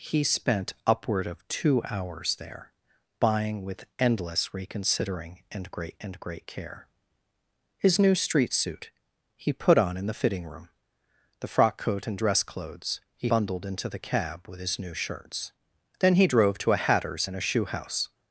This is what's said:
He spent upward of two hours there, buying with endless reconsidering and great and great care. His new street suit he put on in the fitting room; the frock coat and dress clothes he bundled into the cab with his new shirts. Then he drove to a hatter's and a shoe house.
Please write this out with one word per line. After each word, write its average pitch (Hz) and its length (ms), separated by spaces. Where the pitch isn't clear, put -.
He 151 200
spent - 500
upward 101 400
of 87 200
two 139 400
hours 90 500
there, - 340
buying 107 420
with 95 240
endless 92 520
reconsidering 95 1000
and 92 180
great - 300
and 95 180
great 85 300
care. - 400
His 185 220
new 196 160
street - 360
suit - 380
he - 160
put - 240
on 90 180
in 95 120
the 107 120
fitting 92 280
room; 78 240
the 123 60
frock 113 300
coat 101 300
and 104 100
dress 101 240
clothes - 580
he 123 140
bundled 98 380
into 98 240
the 95 80
cab 85 500
with 92 120
his 92 180
new 90 160
shirts. - 580
Then 185 160
he 185 140
drove 107 320
to 110 140
a 98 40
hatter's 85 500
and 95 120
a 92 40
shoe - 220
house. - 460